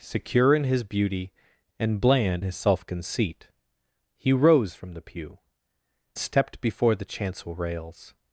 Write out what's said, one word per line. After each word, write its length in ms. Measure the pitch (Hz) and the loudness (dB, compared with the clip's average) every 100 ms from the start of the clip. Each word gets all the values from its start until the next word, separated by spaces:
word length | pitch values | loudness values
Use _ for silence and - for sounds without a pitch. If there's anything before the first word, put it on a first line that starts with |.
Secure 540 | - 110 - 123 131 | -6 -8 0 2 4
in 80 | 151 | 4
his 200 | 139 131 | 2 -2
beauty 480 | 110 101 101 92 92 _ _ _ _ _ | -2 -2 0 -2 -8 _ _ _ _ _
and 240 | 110 104 | -2 2
bland 420 | 120 135 101 90 | 2 4 2 -2
his 140 | 95 - | -4 0
self 280 | 104 92 | 0 0
conceit, 680 | - 90 - - 95 - - _ _ _ _ _ _ _ | -2 -8 -6 -4 -4 -4 -20 _ _ _ _ _ _ _
he 160 | 131 | 0
rose 420 | 131 151 156 101 | 4 6 4 2
from 200 | - 92 | -8 -14
the 100 | 87 | -14
pew, 380 | - 87 78 92 _ _ _ _ _ _ _ - | -12 -12 -12 -16 _ _ _ _ _ _ _ -12
stepped 420 | - 135 - - | 0 0 0 -2
before 360 | 117 - 120 104 | -4 0 0 0
the 100 | 101 | -6
chancel 500 | - 101 95 87 82 | -6 -6 -6 -12 -6
rails. 580 | 85 85 82 - - _ _ | -6 -6 -10 -18 -20 _ _